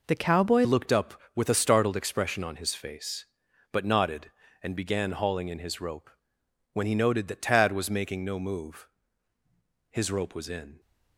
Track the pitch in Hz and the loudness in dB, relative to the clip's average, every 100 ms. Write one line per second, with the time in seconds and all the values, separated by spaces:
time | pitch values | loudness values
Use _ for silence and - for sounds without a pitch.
0 | - - - 170 196 240 175 123 - 113 | -2 -2 2 2 4 4 4 2 4 0
1 | - - - - 113 117 - 110 104 95 | 0 -14 -8 -2 2 2 6 6 4 -2
2 | - - 95 - 85 78 85 - 71 76 | -4 -2 -2 -4 -8 -6 -8 -6 -10 -12
3 | - - - _ _ _ _ 104 101 110 | -10 -12 -14 _ _ _ _ -4 2 2
4 | 90 76 - _ _ _ 92 92 92 104 | 2 -2 -14 _ _ _ -6 -6 -2 -2
5 | 101 90 101 92 90 85 87 - 87 76 | -2 -2 -2 -2 -6 -8 -10 -8 -8 -8
6 | _ _ _ _ _ _ _ 104 104 107 | _ _ _ _ _ _ _ -2 0 2
7 | 117 117 95 101 - 120 104 98 95 101 | 2 2 -4 -8 2 4 4 2 -2 -4
8 | 98 95 95 95 92 95 78 - - _ | -4 -4 -4 -4 -4 -6 -8 -16 -20 _
9 | _ _ _ _ _ _ _ _ _ - | _ _ _ _ _ _ _ _ _ -4
10 | 98 98 90 85 80 87 73 78 _ _ | -2 -2 -4 -8 -8 -10 -10 -20 _ _
11 | _ | _